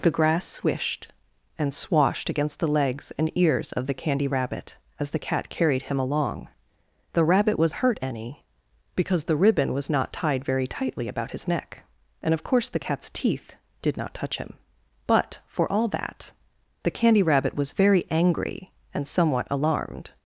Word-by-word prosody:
The 170 - +5
grass 160 +3 +2
swished - - -1 0.5
and 145 -2 0
swashed 150 0 +2
against 150 0 -1
the 165 - 0
legs 145 -2 0
and 160 +1 +1
ears 175 -3 +2
of 125 - -2
the 140 - -1
Candy 140 0 -1
Rabbit 130 -2 -3 0.2
as 145 -1 -3
the 155 - -1
cat - - -3
carried 145 -6 +1
him 140 -1 -2
along. 140 +3 -1 0.6
The 165 - +4
Rabbit 195 +5 +4
was 165 -1 +3
hurt 255 -4 +1
any, 120 +1 -7 0.5
because 180 -3 +1
the 160 - +1
ribbon 210 +7 +4
was 140 +1 -2
not 140 -4 0
tied 140 -5 -1
very 130 -1 0
tightly 130 -2 -4
about 115 +2 -5
his - - -5
neck. 175 -2 -3 0.4
And 160 - +2
of 160 - -6
course 245 -3 +2
the - - -2
cat's - - -3
teeth - - -2 0.3
did - - 0
not - - -6
touch - - -4
him. - - -9 0.5
But, - - +2
for - - -1
all 220 +3 +2
that, - - -6 0.5
the - - +1
Candy 230 -3 +5
Rabbit 150 -6 +3
was 145 -1 0
very 195 -2 +5
angry 175 +3 0 0.2
and 145 0 -3
somewhat 150 -7 +2
alarmed. 145 +3 -1
150 Hz, 175 wpm, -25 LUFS, 140-175 Hz, 0.6 s, The